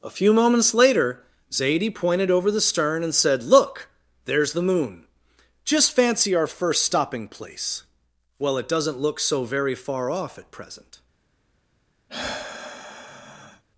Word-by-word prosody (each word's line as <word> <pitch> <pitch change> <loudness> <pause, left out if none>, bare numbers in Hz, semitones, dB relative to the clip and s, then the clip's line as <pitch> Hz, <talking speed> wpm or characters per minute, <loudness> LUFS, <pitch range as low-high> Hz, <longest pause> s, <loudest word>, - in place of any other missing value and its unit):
A - - -12
few 205 +3 +2
moments 230 0 +4
later 230 - +3 0.3
Zaidie 165 +11 -1
pointed 180 +2 -1
over 180 +3 +2
the 215 +1 -1
stern 165 -6 +1
and 165 -1 -4
said: 135 -5 +3
"Look, - - +3 0.4
there's 150 0 0
the 170 +2 -3
moon! 150 - -2 0.6
Just 300 0 +3
fancy 235 -5 +3
our 165 -3 +1
first 175 +2 -1
stopping 115 -6 -2
place! - - -8 0.6
Well, 140 -2 -2
it 125 - -6
doesn't 155 -4 -2
look 150 0 -3
so 130 - 0
very 135 +2 -3
far 125 0 -6
off - - -7
at - - -24
present." - - -19
165 Hz, 135 wpm, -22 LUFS, 135-210 Hz, 0.6 s, moments